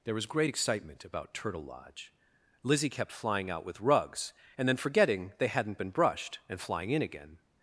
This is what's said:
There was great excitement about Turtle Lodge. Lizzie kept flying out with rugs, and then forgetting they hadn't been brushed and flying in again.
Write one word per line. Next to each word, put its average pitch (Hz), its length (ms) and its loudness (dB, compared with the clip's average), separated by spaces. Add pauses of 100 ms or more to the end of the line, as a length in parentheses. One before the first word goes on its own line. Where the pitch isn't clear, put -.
There 113 120 -2
was 107 100 -2
great 156 240 2
excitement 107 580 -2
about - 300 -8
Turtle 85 300 -6
Lodge. 64 480 -14 (500)
Lizzie 143 260 2
kept 120 220 -2
flying 98 400 0
out 82 140 -4
with 90 160 -8
rugs, 110 520 2 (240)
and 131 120 2
then 131 80 4
forgetting 135 640 4
they 123 100 2
hadn't 110 300 0
been 95 120 -4
brushed - 480 0 (100)
and 92 120 -6
flying 92 300 -4
in 151 120 2
again. 78 360 -10 (240)